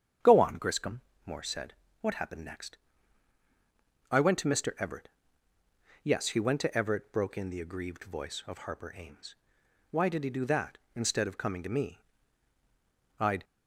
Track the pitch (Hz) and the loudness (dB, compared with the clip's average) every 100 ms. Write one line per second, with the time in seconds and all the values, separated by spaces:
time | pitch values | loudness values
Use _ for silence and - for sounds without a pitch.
0 | _ _ 240 208 90 - 95 - 98 120 | _ _ 8 10 8 2 -2 -2 -6 -10
1 | _ _ - 76 - - 65 - _ _ | _ _ -12 -10 -8 -10 -10 -16 _ _
2 | 220 - - - 80 - - - _ _ | -4 -2 -8 -8 -12 -12 -16 -18 _ _
3 | _ _ _ _ _ _ _ _ _ _ | _ _ _ _ _ _ _ _ _ _
4 | _ 127 156 185 151 139 - - 95 71 | _ 4 4 2 0 0 -2 -4 -6 -6
5 | - _ _ _ _ _ _ _ _ - | -16 _ _ _ _ _ _ _ _ -10
6 | 147 139 - 120 110 143 - 117 107 104 | 0 0 2 0 0 0 0 0 0 -2
7 | - 107 98 - 95 90 85 92 90 87 | 0 -2 -2 -2 -6 -6 -6 -6 -8 -10
8 | - 82 73 - - 92 - 78 82 - | -10 -8 -8 -10 -10 -10 -8 -8 -10 -14
9 | 78 73 - - _ _ _ _ _ 151 | -18 -18 -20 -20 _ _ _ _ _ 0
10 | 185 160 139 127 127 147 85 - _ - | 0 0 -2 -2 0 0 0 -12 _ -2
11 | 113 - 101 - 107 90 90 127 104 - | 0 2 0 0 -4 -4 -2 -2 -2 -8
12 | _ _ _ _ _ _ _ _ _ _ | _ _ _ _ _ _ _ _ _ _
13 | _ _ 107 98 - _ | _ _ 0 0 -8 _